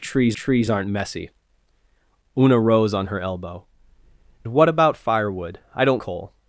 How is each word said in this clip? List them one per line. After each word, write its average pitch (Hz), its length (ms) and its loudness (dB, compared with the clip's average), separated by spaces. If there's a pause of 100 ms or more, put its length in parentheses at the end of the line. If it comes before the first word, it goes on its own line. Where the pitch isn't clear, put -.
'Trees 120 360 0
trees 120 360 0
aren't 101 200 -2
messy.' 95 400 -6 (1080)
Una 131 220 6
rose 110 340 4
on 95 140 -2
her 98 120 -8
elbow. 90 440 -10 (840)
'What 147 200 4
about 160 280 2
firewood? 98 640 -4 (160)
I 127 80 0
don't 131 180 2
coal. 85 360 -10 (160)